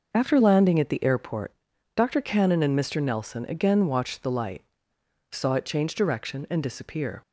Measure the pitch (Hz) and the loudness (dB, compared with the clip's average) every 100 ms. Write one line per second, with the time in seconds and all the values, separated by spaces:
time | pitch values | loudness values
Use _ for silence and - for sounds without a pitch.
0 | _ 220 254 285 220 190 190 165 143 - | _ -2 2 6 6 6 6 4 0 0
1 | 131 127 - 110 - _ _ _ _ - | 0 0 -2 -8 -8 _ _ _ _ -2
2 | 240 294 - 208 190 170 147 139 135 156 | 0 0 -2 0 2 2 2 0 -2 -2
3 | 139 110 107 117 123 165 196 202 185 127 | -2 -2 -6 -10 -8 -2 2 2 2 0
4 | 123 - 131 123 107 92 _ _ _ _ | -4 -6 -4 -4 -4 -10 _ _ _ _
5 | _ _ _ - 135 131 - 151 156 - | _ _ _ -6 -2 -2 -2 -4 -4 0
6 | 196 120 - 139 147 170 135 - - 160 | -2 -2 -6 -10 -4 -4 -4 -8 -10 -6
7 | 131 98 _ | -6 -8 _